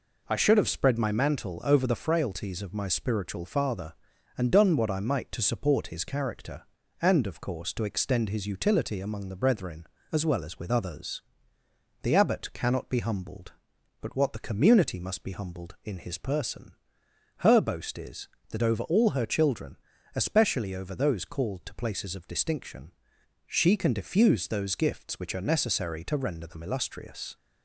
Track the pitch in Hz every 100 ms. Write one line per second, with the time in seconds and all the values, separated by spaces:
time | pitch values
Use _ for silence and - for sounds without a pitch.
0 | _ _ _ 110 - 220 110 - 135 117
1 | 107 107 143 147 104 85 - 143 123 117
2 | - 165 127 92 101 90 98 101 98 -
3 | - 110 90 98 85 143 139 98 80 -
4 | _ _ _ - 123 185 202 147 110 95
5 | 107 139 - - - 113 147 131 - 85
6 | - 143 135 - - 69 - _ _ _
7 | 180 180 101 - - 82 87 - 107 -
8 | - 120 104 107 98 95 208 202 - 98
9 | 101 104 98 95 131 120 90 80 85 _
10 | _ 156 160 110 80 - 92 120 92 71
11 | - - _ _ _ _ _ _ _ _
12 | 117 165 185 107 - - 123 127 - 123
13 | 104 101 90 - - _ _ _ _ _
14 | 113 127 135 - - 104 160 233 - 90
15 | 90 - 95 92 92 87 85 - - 92
16 | 87 - 135 147 - - - _ _ _
17 | _ _ _ _ 196 240 117 85 - -
18 | 71 - - _ _ 107 113 110 - 180
19 | 233 135 113 - 156 120 69 - _ _
20 | _ 135 - 214 220 - 98 92 92 92
21 | 143 104 - - 117 95 - - 117 101
22 | 95 90 - - - 156 - - 143 _
23 | _ _ _ _ _ - 165 208 156 107
24 | - 190 233 110 - 104 98 - 156 -
25 | - - 87 95 101 156 - - 87 80
26 | 82 147 123 82 82 80 82 127 - -
27 | - - - - _ _